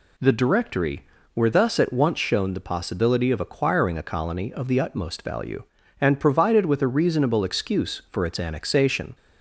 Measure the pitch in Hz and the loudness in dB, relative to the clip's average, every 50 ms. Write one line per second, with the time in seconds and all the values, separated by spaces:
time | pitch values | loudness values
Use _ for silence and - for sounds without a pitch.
0 | _ _ _ _ 131 131 120 110 127 127 175 233 233 - - 95 85 76 71 - | _ _ _ _ 4 4 4 4 2 2 2 0 0 -2 -2 -2 -2 -2 -4 -6
1 | - _ _ _ _ _ _ 113 117 113 110 180 220 226 - - 139 - 127 123 | -12 _ _ _ _ _ _ 2 2 4 4 4 2 4 2 0 0 0 2 2
2 | 143 170 - - - - 123 104 98 95 92 92 - - 90 87 87 - 92 90 | 2 2 0 -2 -2 0 0 0 0 0 -2 -6 -6 -4 -6 -6 -4 -6 -2 0
3 | 113 120 123 120 123 127 127 98 87 - - - 147 156 180 180 127 90 82 80 | 2 2 2 2 2 0 0 -2 -4 -8 -4 -2 -2 0 2 2 0 0 -2 -4
4 | - - - 82 80 85 85 87 95 127 - - 127 127 127 127 151 - - 104 | -6 -6 -4 -4 -2 -2 -4 -4 -6 -6 -6 -8 -4 0 0 0 0 -2 -4 -6
5 | 85 80 - - - - - 58 - - 52 50 - _ _ _ _ _ _ _ | -6 -6 -8 -10 -8 -8 -8 -6 -6 -8 -10 -10 -12 _ _ _ _ _ _ _
6 | 143 139 143 143 - 151 131 160 170 220 233 220 190 156 143 139 143 127 123 147 | 2 2 2 4 2 2 4 4 2 4 4 2 2 2 0 0 0 0 0 0
7 | 170 175 160 156 143 120 113 110 95 92 - - - - 214 175 - - - - | 0 2 2 2 2 2 2 0 0 -2 -4 -6 -4 -2 -2 -2 -2 -2 -6 -12
8 | _ _ - 104 87 82 - - 87 82 80 76 - - - 135 139 135 - - | _ _ -4 -2 -2 -2 -2 -4 -6 -6 -6 -8 -6 0 2 2 2 2 0 -4
9 | - - 123 _ _ _ _ _ | -8 -10 -14 _ _ _ _ _